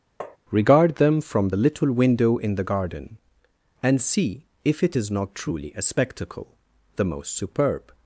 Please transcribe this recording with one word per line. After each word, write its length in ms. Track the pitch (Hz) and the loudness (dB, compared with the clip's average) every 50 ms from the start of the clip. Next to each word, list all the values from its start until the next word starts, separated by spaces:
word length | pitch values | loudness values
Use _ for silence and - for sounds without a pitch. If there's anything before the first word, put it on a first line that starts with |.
| _ _ _ _ - - _ _ _ _ | _ _ _ _ -18 -18 _ _ _ _
Regard 460 | - 107 104 139 135 156 170 170 147 | 0 2 6 6 6 6 6 2 4
them 240 | - 147 151 156 156 | 2 2 4 4 0
from 300 | 151 - - 107 98 | -2 -2 -2 0 0
the 100 | 95 95 | 2 0
little 340 | 98 110 151 151 - 160 139 | 2 2 0 2 2 -2 0
window 460 | 123 120 127 131 120 117 120 113 117 | 2 2 4 4 4 4 4 2 2
in 180 | - - 107 101 | 0 -2 -4 -2
the 80 | 92 95 | -2 -2
garden, 540 | - 104 98 92 87 82 76 65 - 113 - _ _ _ _ _ _ _ _ _ _ _ _ | -2 -2 -2 -2 -4 -8 -10 -14 -14 -18 -20 _ _ _ _ _ _ _ _ _ _ _ _
and 180 | - 127 135 131 | 0 0 0 0
see 440 | - - - 208 180 113 90 131 _ _ _ _ _ | 0 -2 0 0 0 -2 -4 -8 _ _ _ _ _
if 200 | 147 151 - 190 | -2 0 0 -2
it 160 | 170 - | 0 0
is 120 | 131 107 101 | -2 -2 -2
not 280 | 101 98 98 - _ | -2 -4 -4 -4 _
truly 360 | - - 156 85 76 71 - - | -10 -8 -6 -6 -6 -8 -10 -8
a 60 | 90 | -8
spectacle 760 | - - - - 127 - - - 95 - - - - _ _ _ _ _ _ _ _ _ _ | -8 -4 -2 -2 -2 -2 -4 -12 -12 -10 -10 -14 -14 _ _ _ _ _ _ _ _ _ _
the 80 | - 104 | -2 -2
most 320 | 90 76 71 - - - | -2 -2 -6 -8 -10 -8
superb! 560 | - 101 - _ - 143 131 85 69 _ - - _ _ | -8 -8 -6 _ -2 0 0 -2 -4 _ -18 -20 _ _